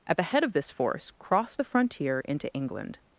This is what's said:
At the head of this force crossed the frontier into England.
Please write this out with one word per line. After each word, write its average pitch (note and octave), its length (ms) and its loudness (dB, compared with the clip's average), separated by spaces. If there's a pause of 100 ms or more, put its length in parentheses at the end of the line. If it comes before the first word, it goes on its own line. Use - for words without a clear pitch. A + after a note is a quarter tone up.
At E3 100 2
the F#3 80 2
head C#4 200 4
of B3 100 0
this - 180 0
force - 400 -2
crossed - 500 0
the C#4+ 60 0
frontier D3 580 0
into - 320 -4
England. B2+ 460 -6 (200)